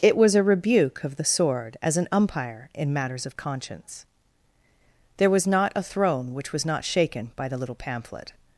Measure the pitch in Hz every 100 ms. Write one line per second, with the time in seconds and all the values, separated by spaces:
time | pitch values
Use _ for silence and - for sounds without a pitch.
0 | 208 208 220 202 196 190 208 233 135 -
1 | 143 139 156 - 135 123 113 117 160 147
2 | 143 175 208 156 123 113 135 - 147 143
3 | 131 127 131 - 147 135 - 160 - -
4 | - _ _ _ _ _ _ _ _ _
5 | _ - 196 190 190 190 196 202 185 -
6 | 196 131 127 131 - 151 156 151 - 185
7 | 165 120 117 - 131 127 127 120 - 120
8 | - - - _ _